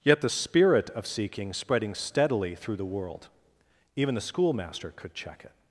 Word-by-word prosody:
Yet 145 +1 +7
the 125 - +1
spirit 170 +12 +4
of 115 -3 -8
seeking 100 -2 -5
spreading 110 +1 -1
steadily 105 -7 0
through 105 +4 -7
the 100 - -5
world. 95 -3 -8 0.7
Even 135 -2 0
the 110 - -3
schoolmaster 150 - -2
could - - -15
check - - -11
it. - - -21
110 Hz, 170 wpm, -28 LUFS, 95-140 Hz, 0.7 s, Yet